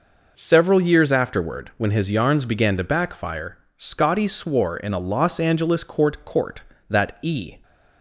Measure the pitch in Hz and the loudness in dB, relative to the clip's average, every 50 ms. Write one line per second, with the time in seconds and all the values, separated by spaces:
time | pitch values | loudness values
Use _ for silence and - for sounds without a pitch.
0 | _ _ _ _ _ _ _ - - - 165 160 170 185 196 190 180 175 170 165 | _ _ _ _ _ _ _ -10 0 4 4 4 6 6 2 2 4 4 4 4
1 | 156 139 139 131 127 120 - 101 82 80 62 69 - - _ - 113 104 104 110 | 4 4 2 0 0 0 -2 -4 -4 -4 -8 -10 -14 -16 _ -2 -2 0 2 0
2 | 98 92 104 107 117 135 147 151 131 113 117 107 113 104 98 90 90 - 143 165 | 0 0 0 2 2 2 2 0 0 -4 -2 0 2 0 2 0 -2 -2 -2 -4
3 | 180 - - - - 85 82 78 80 87 - _ _ _ _ _ - - - - | -4 -6 -8 -10 -10 -8 -8 -8 -10 -12 -14 _ _ _ _ _ -6 -6 -2 0
4 | 156 151 180 208 214 196 - - - 170 143 123 101 85 85 - - 104 101 90 | 0 0 2 0 0 -2 -2 -4 -4 0 2 2 2 2 -2 -6 -6 -4 -4 -4
5 | 90 90 104 120 156 175 - - 165 165 165 160 165 160 170 165 - - - - | -2 -2 -2 0 0 0 0 0 0 0 0 0 0 0 0 -2 -4 -6 0 0
6 | 151 151 - - - - - 156 - - - - - - - _ _ _ 104 101 | 0 0 0 -4 -18 -4 -2 -2 -2 -2 -10 -18 -20 -20 -20 _ _ _ 0 0
7 | 101 - - - - 165 165 123 90 - - - _ _ _ _ _ _ _ _ | 0 0 -6 -6 -4 -4 -4 -4 -6 -10 -14 -20 _ _ _ _ _ _ _ _